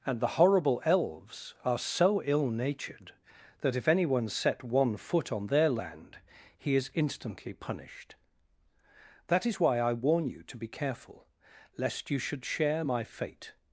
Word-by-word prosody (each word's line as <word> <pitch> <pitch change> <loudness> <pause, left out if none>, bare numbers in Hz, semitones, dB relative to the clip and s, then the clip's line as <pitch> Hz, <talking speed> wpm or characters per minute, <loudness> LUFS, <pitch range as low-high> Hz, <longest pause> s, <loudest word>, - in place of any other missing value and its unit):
And 130 -4 -2
the - - -1
horrible 170 -8 +6
elves 175 +2 -1
are 125 -1 +1
so 190 - +2
ill 145 -1 +2
natured 130 +5 -5 0.5
that 130 - 0
if 125 - -4
anyone 150 -9 +3
set 105 - 0
one 125 -2 +2
foot 170 +10 -2
on 105 -3 -3
their 150 +6 +5
land 115 -4 -6 0.4
he 140 - 0
is 135 0 0
instantly 150 -3 -3
punished. - - -11 1.1
That 180 +5 +2
is 230 -5 -1
why 125 -8 +4
I 120 0 +2
warn 145 +6 +2
you 85 - -9
to 105 - -13
be 115 0 -7
careful, 135 +1 -7 0.5
lest - - -3
you 140 - +1
should 130 +1 -5
share 155 +2 0
my 125 -7 -1
fate. - - -10
135 Hz, 155 wpm, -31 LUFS, 120-160 Hz, 1.1 s, horrible